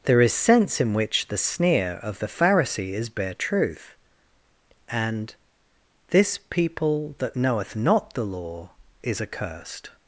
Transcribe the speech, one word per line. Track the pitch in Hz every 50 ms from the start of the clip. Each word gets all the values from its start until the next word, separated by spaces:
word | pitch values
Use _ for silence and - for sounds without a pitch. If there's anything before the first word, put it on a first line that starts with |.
| _
There | - 123 120
is | 120 113 -
sense | - - - 233 240 208 - - -
in | 131 113 104
which | 107 110 - - - -
the | - 104
sneer | 98 - - - - 170 180 165 113 92 90 90 92
of | 104 107 98 -
the | 107
Pharisee | 101 - - 165 185 202 185 135 - - - 95 95 95
is | 107 117 117
bare | _ - 95 95 90
truth, | - - - 202 202 160 92 78 - - - - _ _ _ _ _ _ _ _ _ _ _ _ _ _ _ _ _ _ -
and | - 117 113 113 113 110 107 110 - _ _ _ _ _ _ _ _ _ _ _ _ _ _ _
"this | - 185 208 - - - _ _
people | - 175 170 160 - - 160 156 151 151 151 151 147 _
that | 131 - -
knoweth | 127 127 131 120 107 98 - -
not | 110 113 156 208 233 - - -
the | 127 110
law | 101 95 90 87 85 85 85 85 90 _ _ - _ _ _
is | - 127 107 -
accursed." | 110 - - - 104 87 80 82 - - - - - - - _ _